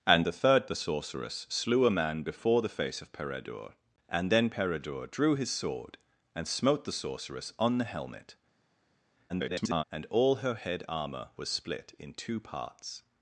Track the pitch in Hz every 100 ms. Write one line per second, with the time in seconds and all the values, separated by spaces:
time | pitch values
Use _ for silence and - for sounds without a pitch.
0 | - 85 85 - 131 135 - - - 76
1 | - 69 58 - - - - 123 123 92
2 | 80 78 78 - 113 117 110 - 71 -
3 | - - 71 67 - 55 53 _ _ _
4 | _ 85 92 113 117 - 95 80 73 67
5 | 64 - 151 139 123 - 80 65 - -
6 | _ _ _ 82 80 - 123 147 - -
7 | 76 65 - 65 - - 117 123 113 95
8 | 65 53 - - _ _ _ _ _ _
9 | _ _ _ 90 65 90 104 82 78 78
10 | - 113 131 127 131 113 90 87 - 80
11 | 71 65 57 - 71 - - 73 - -
12 | 73 - - 113 - 69 60 - - -
13 | _ _